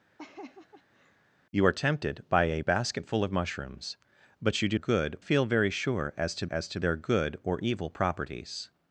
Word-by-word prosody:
You 100 Hz, -1 st, +4 dB
are 90 Hz, -, +7 dB
tempted 145 Hz, +2 st, -1 dB
by 85 Hz, -2 st, +6 dB
a 80 Hz, -1 st, 0 dB
basketful 110 Hz, +6 st, 0 dB
of 100 Hz, -1 st, 0 dB
mushrooms, 90 Hz, -2 st, -4 dB, 0.4 s
but -, -, +2 dB
you 105 Hz, -, +3 dB
do 110 Hz, +1 st, +1 dB
good 105 Hz, -10 st, +1 dB
feel 140 Hz, -4 st, +3 dB
very 110 Hz, -4 st, +4 dB
sure 75 Hz, -5 st, -1 dB
as 85 Hz, 0 st, -1 dB
to 105 Hz, -, -4 dB
as 80 Hz, 0 st, -2 dB
to 90 Hz, -, -6 dB
their 85 Hz, -2 st, +2 dB
good 80 Hz, -, 0 dB
or 90 Hz, -1 st, -1 dB
evil 105 Hz, -8 st, -1 dB
properties. -, -, -3 dB
95 Hz, 160 wpm, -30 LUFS, 80-110 Hz, 0.4 s, are